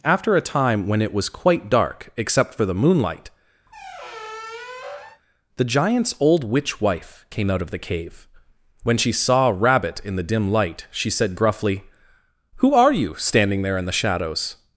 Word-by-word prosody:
After 190 +6 +2
a - - +4
time 120 -9 0
when 105 +1 0
it 110 - -3
was 100 -2 -2
quite 175 -2 0
dark - - 0
except - - 0
for - - 0
the - - -3
moonlight, - - +1 2.3
the 125 - 0
giant's 225 - +1
old 155 +2 +4
witch 135 +4 -2
wife 100 -6 -3
came 100 -2 -3
out 95 -1 -1
of 85 - -8
the - - -7
cave. 85 -1 -9 0.6
When 120 0 +1
she 115 0 +1
saw 125 +1 +3
Rabbit 125 +7 +2
in 100 -2 -7
the 90 - -3
dim 105 +2 -2
light 105 -7 -1
she - - -3
said 90 - -1
gruffly, 105 -2 -1 0.7
"Who 265 +2 +3
are 265 +2 +7
you, 270 - -2
standing 100 -4 +2
there 95 0 -2
in 90 - -5
the 90 - -5
shadows?" 90 -7 -2
110 Hz, 165 wpm, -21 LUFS, 95-140 Hz, 2.3 s, are